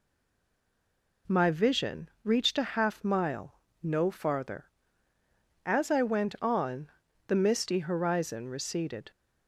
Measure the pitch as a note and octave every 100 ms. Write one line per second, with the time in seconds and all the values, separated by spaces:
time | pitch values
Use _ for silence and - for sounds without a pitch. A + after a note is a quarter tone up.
0 | _ _ _ _ _ _ _ _ _ _
1 | _ _ - F#3 F3 D#3 A3+ C4+ A2 -
2 | E3 _ G#3+ A#3 - - A#3+ A#3 A3 -
3 | G3 G3 E3+ A#2 C#3 _ _ _ E3 D#3
4 | F3+ - D#3+ C#3+ C3 G#2 - _ _ _
5 | _ _ _ _ _ _ - A3+ D#4 C#4+
6 | A#3+ G#3+ G#3 - A3+ A3+ C3 B2+ D3+ _
7 | _ _ - F#3+ G3 A#3 - F#3 D#3+ E3+
8 | F3 F3 D#3+ A2+ B2+ C3 - E3+ D#3+ A2
9 | - _ _ _